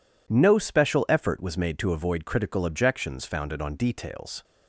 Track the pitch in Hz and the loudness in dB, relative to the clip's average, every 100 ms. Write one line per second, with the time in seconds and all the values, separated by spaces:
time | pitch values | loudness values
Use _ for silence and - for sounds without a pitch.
0 | _ _ _ 113 185 214 - - 147 143 | _ _ _ 4 6 6 4 2 4 2
1 | - 156 - - 90 82 85 76 95 80 | 2 2 0 -2 -4 -2 -2 0 -2 0
2 | 87 87 - 120 101 98 87 76 127 - | 0 -2 -2 -2 -2 -2 -2 2 0 0
3 | - 65 - 80 73 76 76 73 123 - | -8 -8 -6 -6 -4 -4 -6 -2 -2 -4
4 | - - - - _ _ | -10 -12 -12 -14 _ _